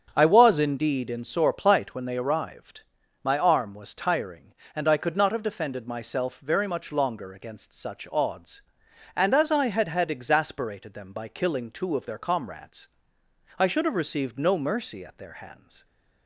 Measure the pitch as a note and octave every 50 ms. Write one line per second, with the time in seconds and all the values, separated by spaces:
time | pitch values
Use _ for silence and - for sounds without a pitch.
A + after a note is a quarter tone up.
0 | _ - - C#3+ D3+ D#3+ F#3 A3+ B3 A#3 F3+ D3 D3+ C#3+ C#3+ B2+ D#3 D3+ C#3+ C3
1 | B2 A2+ A#2+ A#2+ A#2 - - E3+ D#3+ C#3 - - - G3 G3+ D3 A#2+ - - C3
2 | B2+ B2 B2 B2 B2 C3+ D3+ D#3+ B2+ F2+ - - _ - - - _ _ _ _
3 | _ _ _ _ _ C3 C#3 D3 E3 F3+ D#3+ C3+ A#2 G2+ G2 G#2 G#2 - - -
4 | - F3+ F3 C#3+ A2 F#2+ E2+ D#2 C#2+ - _ _ - - - D3+ C#3+ D#3 D#3 D3
5 | - F3 D#3 G3 G3+ G3 G#3 A3+ G#3 G#3+ - - E3 C#3+ B2 C3 A2 A#2+ A#2+ A#2
6 | A#2 - - C3+ B2+ C3 - - C#3 C3 D#3+ G3 G#3 G3 F3+ E3 - - D3+ D3
7 | C#3 B2+ A2+ G2 G2+ F#2+ F#2+ G2 - A2+ A2 - - - - - - A2 G2+ -
8 | - E3+ D#3+ D3+ C#3 A2 E2+ F2+ E2+ - - - _ _ _ _ _ _ _ -
9 | - - - - F#3 G3 A#3 D4 D#4 D4+ D#4 D4 C4+ A#3 F3+ A3 G#3 D#3+ D3+ F3+
10 | F3 D#3 D3+ B2+ A#2+ B2+ D3+ D#3 D3+ - - - B2+ A2 G2+ F#2+ - G#2 G2 G#2
11 | G2 F#2 G2 A2 A2+ A2 _ - F3 F3+ D3+ C3 A#2+ A2+ - - F#3 F#3 D#3 B2
12 | - - A2 - - - F3+ E3+ C3 F#2+ D#2+ D#2 D2 - - - - _ _ _
13 | _ _ _ _ _ _ _ _ _ _ - - F#3 F#3 - D4+ D#4 E4 A#3+ F#3
14 | D3 - - D3 C3+ B2 A2+ C3 C#3+ F3 G3 E3+ C3+ C#3+ G3+ A#3+ - - - G2
15 | F2+ D2+ _ - G2 E2+ - - F#2+ E2+ - - _ _ - - - _ _ _
16 | _ _ _ _ _